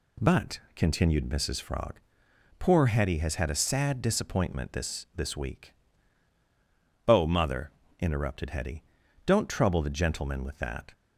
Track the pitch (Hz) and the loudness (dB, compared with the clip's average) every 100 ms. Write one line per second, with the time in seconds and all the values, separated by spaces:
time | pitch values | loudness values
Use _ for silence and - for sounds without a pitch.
0 | _ - 107 175 - - _ - 82 - | _ 0 2 4 0 -12 _ 0 0 4
1 | 85 76 65 71 - - - - - - | 4 4 0 -4 -4 -6 -6 -8 -8 -14
2 | _ _ _ _ _ _ - 175 135 110 | _ _ _ _ _ _ 4 6 6 4
3 | 101 80 78 - 76 76 - 135 143 131 | 2 0 -2 -2 -2 -2 -2 -2 -2 -2
4 | 113 - 92 95 87 67 60 - - - | -2 -2 -2 -2 -2 -4 -6 -6 -8 -10
5 | - - 76 73 67 - - _ _ _ | -12 -8 -6 -6 -8 -10 -20 _ _ _
6 | _ _ _ _ _ _ _ _ _ _ | _ _ _ _ _ _ _ _ _ _
7 | - 110 80 87 80 64 71 _ _ _ | 4 6 6 2 0 -2 -8 _ _ _
8 | 90 73 71 - - 71 - 78 _ _ | -2 -2 -4 -6 -8 -6 -8 -10 _ _
9 | _ _ - 202 - - 107 87 73 71 | _ _ 2 2 2 0 2 4 0 0
10 | 87 - 69 67 65 - 62 64 - - | -2 0 -4 -4 -6 -8 -8 -8 -14 -20
11 | _ | _